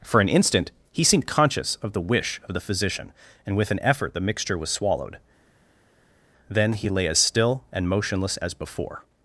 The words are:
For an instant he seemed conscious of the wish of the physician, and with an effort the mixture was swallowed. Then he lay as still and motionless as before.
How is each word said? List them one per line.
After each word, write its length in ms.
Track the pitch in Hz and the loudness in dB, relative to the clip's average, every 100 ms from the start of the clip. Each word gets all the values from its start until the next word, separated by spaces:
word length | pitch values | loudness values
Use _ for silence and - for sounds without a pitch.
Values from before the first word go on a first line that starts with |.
For 160 | - 113 | 4 4
an 100 | 98 | 6
instant 420 | 180 - 95 - _ _ | 4 4 2 0 _ _
he 120 | - | 0
seemed 240 | 165 175 - | 2 2 2
conscious 500 | - 147 - - - | 2 2 2 -6 -6
of 120 | 107 | -6
the 80 | 101 | -4
wish 400 | 87 120 - - - | 0 0 0 -8 -8
of 40 | |
the 60 | 90 | -8
physician, 540 | - 95 98 - - _ - _ | -4 -2 -2 -4 -12 _ -20 _
and 100 | - | -4
with 160 | 98 104 | -2 0
an 80 | 101 | 0
effort 320 | - 139 90 | 2 0 -2
the 60 | - | -4
mixture 380 | 95 107 - 90 | -4 -4 -4 -4
was 120 | 80 | -4
swallowed. 500 | - 101 73 65 - _ _ _ _ _ _ _ _ _ _ _ _ _ | -4 -2 -2 -4 -14 _ _ _ _ _ _ _ _ _ _ _ _ _
Then 240 | 101 107 | 2 2
he 160 | 110 107 | 2 -2
lay 180 | 95 87 | 0 0
as 120 | 80 | 2
still 460 | - 117 117 131 _ | 2 2 2 0 _
and 160 | 95 90 | -2 0
motionless 480 | 98 101 95 95 - | 0 0 -2 -2 -4
as 160 | 87 | -6
before. 500 | - - - - - _ _ | -6 -10 -8 -8 -10 _ _